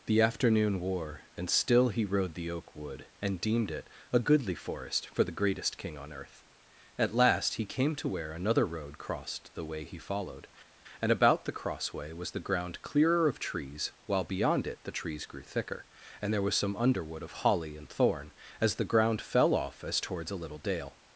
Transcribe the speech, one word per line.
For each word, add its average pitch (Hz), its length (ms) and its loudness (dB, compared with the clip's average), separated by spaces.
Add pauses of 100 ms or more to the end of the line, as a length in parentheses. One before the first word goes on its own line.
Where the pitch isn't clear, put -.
The 110 140 6
afternoon 110 580 4
wore 85 420 -4 (160)
and 90 120 -4
still 123 400 4
he 107 160 0
rode 92 280 0
the 85 160 -4
oak 85 260 -8
wood, 73 300 -10 (160)
and 98 180 0
deemed 110 300 0
it - 180 -6 (240)
a 127 80 4
goodly 120 360 4
forest - 580 -6
for 113 100 2
the 92 80 2
greatest 98 460 -2
king 82 180 -8
on 73 160 -10
earth. 69 320 -14 (540)
At 104 160 0
last 117 420 4
he 110 100 -2
came 139 320 -2
to - 100 -4
where 85 240 -4
another 104 340 2
road 78 320 -6
crossed - 560 -8
the 82 120 -6
way 78 200 -6
he 85 140 -10
followed, 85 480 -6 (540)
and 113 100 2
about 120 320 4
the - 80 -4
crossway 78 640 -6
was 85 180 -6
the 98 100 -6
ground 87 440 -4
clearer 165 440 4
of 131 120 0
trees, 73 540 -6 (120)
while 95 180 2
beyond 101 440 0
it - 160 -8
the 98 80 -6
trees 78 340 -6
grew 69 180 -12
thicker, - 440 -4 (340)
and 104 100 0
there 104 100 2
was 101 140 2
some 101 200 0
underwood 87 480 0
of - 180 -12
holly 82 340 2
and 76 140 -12
thorn 80 420 2 (300)
as 110 140 2
the 110 100 0
ground 113 360 4
fell 139 340 4
off 71 280 -2
as 87 160 -2
towards 85 300 -6
a 98 80 -4
little 78 220 -8
dale. 82 400 -4 (160)